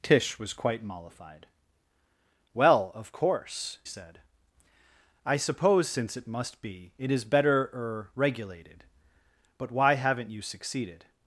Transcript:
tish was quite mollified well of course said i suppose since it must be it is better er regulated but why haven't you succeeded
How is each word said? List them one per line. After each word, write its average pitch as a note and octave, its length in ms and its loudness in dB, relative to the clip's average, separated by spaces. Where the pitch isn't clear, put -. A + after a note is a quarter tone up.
tish - 360 4
was G#2+ 160 -10
quite A2+ 300 -4
mollified E2+ 640 -14
well A#2 400 6
of A2 180 -16
course - 720 -4
said E2+ 360 -18
i C#3 100 0
suppose F3+ 520 2
since A#2 280 -4
it - 120 -12
must A#2 340 -8
be F#2 360 -12
it C3 120 -4
is B2+ 140 0
better C#3 500 4
er A2+ 420 -8
regulated F#2+ 680 -4
but A#2+ 140 -8
why C3+ 240 4
haven't B2 340 -2
you G#2+ 120 -10
succeeded - 640 -10